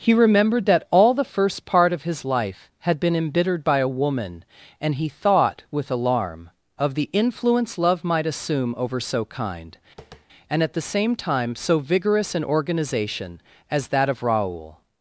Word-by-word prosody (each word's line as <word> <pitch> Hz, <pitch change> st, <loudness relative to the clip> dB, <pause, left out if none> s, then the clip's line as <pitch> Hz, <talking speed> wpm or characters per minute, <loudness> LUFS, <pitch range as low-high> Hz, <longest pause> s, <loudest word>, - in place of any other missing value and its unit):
He 230 Hz, -1 st, +5 dB
remembered 220 Hz, 0 st, +5 dB
that 170 Hz, -, +4 dB
all 205 Hz, +8 st, +7 dB
the 280 Hz, -1 st, -2 dB
first 195 Hz, -1 st, 0 dB
part 175 Hz, -1 st, +4 dB
of 165 Hz, -4 st, -6 dB
his 170 Hz, -5 st, -5 dB
life 120 Hz, -8 st, -3 dB
had 170 Hz, -3 st, -1 dB
been 170 Hz, +1 st, +1 dB
embittered 170 Hz, +1 st, 0 dB
by 140 Hz, -, +3 dB
a 130 Hz, 0 st, 0 dB
woman 125 Hz, -, -3 dB, 0.4 s
and 155 Hz, -1 st, -1 dB
he 155 Hz, +3 st, -3 dB
thought 195 Hz, +7 st, +2 dB
with 145 Hz, -2 st, -5 dB
alarm 120 Hz, -10 st, -2 dB, 0.3 s
of 140 Hz, -1 st, -1 dB
the 150 Hz, -2 st, -1 dB
influence 240 Hz, +1 st, +1 dB
love 175 Hz, 0 st, +2 dB
might 165 Hz, -2 st, 0 dB
assume 140 Hz, -5 st, -2 dB
over 125 Hz, 0 st, -3 dB
so 115 Hz, -2 st, -3 dB
kind, 90 Hz, -9 st, -9 dB, 0.7 s
and 155 Hz, +2 st, -1 dB
at 160 Hz, -, -1 dB
the 165 Hz, -, -2 dB
same 210 Hz, +8 st, 0 dB
time 130 Hz, -, -2 dB
so 165 Hz, +6 st, +1 dB
vigorous 190 Hz, +7 st, 0 dB
an 160 Hz, -3 st, -1 dB
organization 140 Hz, -, -2 dB, 0.3 s
as 145 Hz, -4 st, -1 dB
that 135 Hz, 0 st, +2 dB
of 125 Hz, -, -7 dB
Raoul. 90 Hz, -9 st, -2 dB
150 Hz, 170 wpm, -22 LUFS, 125-180 Hz, 0.7 s, all